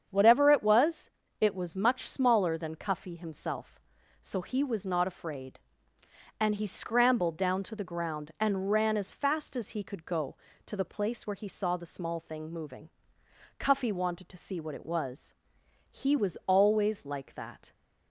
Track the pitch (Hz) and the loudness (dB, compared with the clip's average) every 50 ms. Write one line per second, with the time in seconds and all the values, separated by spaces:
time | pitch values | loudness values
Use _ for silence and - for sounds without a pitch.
0 | _ _ - 196 202 226 240 254 285 285 294 - 202 208 208 226 285 339 330 - | _ _ 2 6 8 8 8 8 8 6 6 6 6 6 6 6 6 4 0 -4
1 | - - _ _ _ _ _ _ 214 214 - 185 180 165 - 190 202 233 262 - | -10 -12 _ _ _ _ _ _ 0 0 2 -2 -6 -4 -2 2 2 2 2 0
2 | - - - - 262 247 233 214 190 170 165 160 165 156 160 - - - 190 - | -6 -8 -2 2 4 4 6 4 4 2 0 -2 -4 -6 -8 -6 -4 -4 -4 -4
3 | - 180 170 160 170 165 156 - - 165 139 127 - - _ _ _ _ _ _ | -4 -10 -10 -8 -8 -8 -8 -6 -4 -4 -6 -6 -8 -14 _ _ _ _ _ _
4 | _ _ _ _ - - - 190 180 - - 262 285 254 240 202 - 190 180 175 | _ _ _ _ -10 -4 -4 -4 -4 -2 -2 -2 0 0 -2 -4 -2 0 2 2
5 | 180 185 - - - 165 147 135 131 135 _ - _ _ _ _ _ _ _ _ | 2 0 -2 -6 -8 -6 -6 -6 -10 -12 _ -18 _ _ _ _ _ _ _ _
6 | - _ _ - - - _ _ 214 214 214 196 214 196 - - - - 220 247 | -20 _ _ -20 -20 -20 _ _ 0 0 0 0 -2 -2 -2 -4 -4 0 2 4
7 | 240 254 254 220 180 170 160 151 190 180 185 190 190 - 220 190 196 - 170 170 | 4 4 4 2 2 0 0 0 0 0 0 -2 -2 -6 -6 -8 -6 -6 -4 -4
8 | 170 165 156 151 151 - - _ 220 214 196 190 190 196 208 214 220 220 214 214 | -2 -2 -4 -4 -6 -10 -4 _ 0 0 2 0 0 2 2 2 2 2 0 0
9 | 196 - - _ - 277 302 311 - - - 254 220 - - 208 202 - 208 165 | -2 -4 -6 _ 0 0 0 0 -4 -4 -4 -4 -4 -2 -4 -6 -6 -6 -10 -10
10 | - - 180 165 147 131 - _ _ - - _ _ - - 185 185 _ - - | -6 -4 -2 -2 -2 -4 -8 _ _ -20 -20 _ _ -8 -4 -4 -4 _ -2 -4
11 | 208 220 240 - - 214 202 - 220 196 - - 202 175 180 175 170 - - - | -2 -2 -2 -4 -6 -8 -6 -6 -6 -8 -6 -2 0 0 0 -2 -4 -8 -6 -4
12 | 170 165 170 165 _ - 160 156 156 160 165 165 160 147 135 107 156 160 _ _ | -4 -4 -4 -4 _ -6 -8 -8 -6 -6 -6 -6 -6 -8 -10 -12 -14 -18 _ _
13 | _ _ _ _ _ _ _ - - - _ _ - - 277 - - 226 196 180 | _ _ _ _ _ _ _ -20 -20 -20 _ _ 2 2 2 2 2 -2 0 0
14 | 180 180 175 - 170 _ - 165 - - 196 170 151 156 143 123 - - 170 170 | -2 -2 -2 -6 -12 _ -12 -10 -8 -6 -6 -4 -4 -6 -8 -8 -6 -2 -2 -2
15 | 143 131 123 - - - - _ _ _ _ _ _ _ _ _ _ _ _ - | -2 -2 -6 -10 -12 -14 -16 _ _ _ _ _ _ _ _ _ _ _ _ -4
16 | - 269 294 277 214 185 - - _ - 185 190 202 208 214 214 208 214 214 - | 0 0 2 2 0 -2 -4 -4 _ 2 4 6 6 6 4 2 2 0 -2 -4
17 | - 139 143 139 135 - - 139 117 117 107 - - - _ _ _ _ _ _ | -6 -6 -6 -6 -8 -10 -12 -12 -10 -10 -12 -14 -16 -18 _ _ _ _ _ _
18 | _ _ | _ _